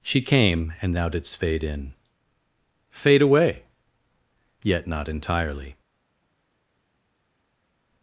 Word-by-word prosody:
She 135 - +1
came, 95 - +2
and 90 -3 -2
thou 85 -1 -2
didst - - -5
fade 80 0 -3
in 70 -3 -8 1.0
fade 145 0 +5
away 145 +4 +4 1.0
Yet - - -1
not 80 -2 -6
entirely 75 -3 -5
85 Hz, 90 wpm, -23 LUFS, 75-125 Hz, 1.0 s, fade